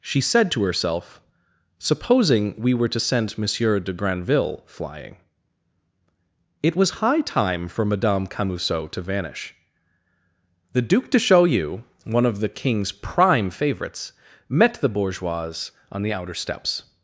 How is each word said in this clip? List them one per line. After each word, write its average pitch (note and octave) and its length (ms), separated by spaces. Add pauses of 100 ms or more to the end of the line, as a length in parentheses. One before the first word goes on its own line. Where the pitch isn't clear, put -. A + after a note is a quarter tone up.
She - 180
said G3+ 320
to A2 120
herself: F2 580 (580)
"Supposing D3 800
we B2 140
were A#2 160
to A#2 100
send A#2 400
Monsieur G#2+ 420
de F#2 140
Granville F#2 720
flying" C#2+ 520 (1400)
It E3 140
was F#3 260
high C#4 200
time F2+ 460
for G#2+ 180
Madame G2+ 400
Camusot F2+ 680
to F#2 100
vanish. F#2 520 (1160)
The B2+ 100
Duc F#3 280
de - 80
Chaulieu, A#2 680 (200)
one A#2+ 220
of G#2 140
the G#2+ 80
King's G#2+ 440
prime D3 580
favorites, F#2 640 (360)
met G#3 280
the B2+ 140
bourgeoise F2+ 840 (200)
on G2+ 100
the G#2+ 100
outer F2+ 220
steps. - 500 (200)